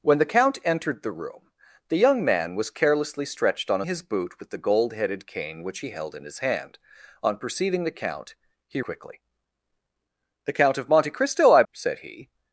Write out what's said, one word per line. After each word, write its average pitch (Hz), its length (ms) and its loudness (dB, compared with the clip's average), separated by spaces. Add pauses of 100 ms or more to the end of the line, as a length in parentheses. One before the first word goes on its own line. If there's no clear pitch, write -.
When 147 140 4
the 151 80 4
count 254 380 2
entered 165 400 -2
the 110 80 -4
room 80 400 -12 (380)
the 165 80 0
young 240 280 4
man 87 300 0
was 107 160 -4
carelessly 147 540 0
stretched - 440 -2
on 98 120 0
a 98 40 -4
his 160 200 -6
boot 90 380 -6
with 95 120 -16
the 95 80 -10
gold 110 360 0
headed 98 320 -6
cane 80 360 -10
which 95 160 -8
he 135 120 -10
held 78 220 -10
in 71 120 -14
his 73 140 -16
hand. 107 400 -6 (440)
On 104 140 0
perceiving 180 480 -4
the 160 80 -4
count 78 420 -10 (320)
he 139 140 -6
quickly. - 400 -12 (1300)
"The 127 60 -4
Count 139 240 4
of 127 120 -6
Monte 151 240 4
Cristo, 277 400 4
I?" 139 200 10
said - 280 -4
he. - 300 -18 (220)